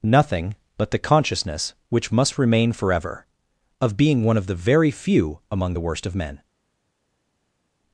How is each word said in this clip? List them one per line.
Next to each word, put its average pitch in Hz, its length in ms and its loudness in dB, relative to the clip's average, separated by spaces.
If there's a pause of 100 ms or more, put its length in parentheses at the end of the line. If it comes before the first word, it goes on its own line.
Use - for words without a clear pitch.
Nothing 104 520 2 (220)
but 110 120 0
the - 80 -2
consciousness, - 760 0 (140)
which 117 240 -2
must 131 260 0
remain 117 320 2
forever, 90 560 -4 (560)
of 110 160 0
being 139 260 2
one 113 140 2
of 95 80 -2
the 95 100 -4
very 135 360 2
few 95 480 0 (120)
among 92 220 -2
the 87 100 -4
worst 82 240 -4
of 92 100 -6
men. 73 260 -6 (1500)